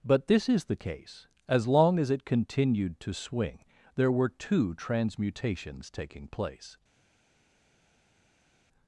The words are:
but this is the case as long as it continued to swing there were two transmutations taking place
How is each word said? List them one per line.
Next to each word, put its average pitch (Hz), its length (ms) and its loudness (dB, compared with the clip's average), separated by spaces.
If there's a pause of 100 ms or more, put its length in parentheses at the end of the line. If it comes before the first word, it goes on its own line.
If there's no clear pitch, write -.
but 135 240 2
this 220 220 4
is 226 160 2
the 107 100 -2
case - 520 -12 (200)
as 120 180 2
long 160 320 6
as 139 120 0
it 139 140 -2
continued 113 760 0
to 104 120 -6
swing 101 520 -6 (320)
there 131 160 2
were 127 160 2
two 117 480 0
transmutations 104 1120 -4
taking 73 380 -12
place - 500 -10 (2000)